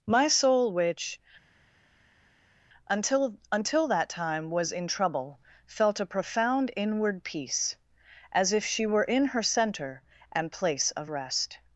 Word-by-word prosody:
My 255 +6 +5
soul, 260 -6 +5
which, 170 -1 -2 1.7
until 235 +4 +1
until 295 +10 +1
that - - +1
time 160 -1 -4
was 170 -1 0
in 180 - -5
trouble, 155 -7 -2 0.3
felt 210 -1 +1
a 205 - -2
profound 235 +8 0
inward 210 -2 -1
peace, 145 -6 -2 0.6
as 190 +2 +3
if 215 -1 +2
she 220 -1 0
were 210 0 +2
in 265 +4 +4
her 250 -4 -1
center 180 - 0 0.3
and 160 -1 -2
place 160 -8 +1
of 150 - -9
rest. 140 -4 -3
205 Hz, 135 wpm, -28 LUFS, 165-230 Hz, 1.7 s, My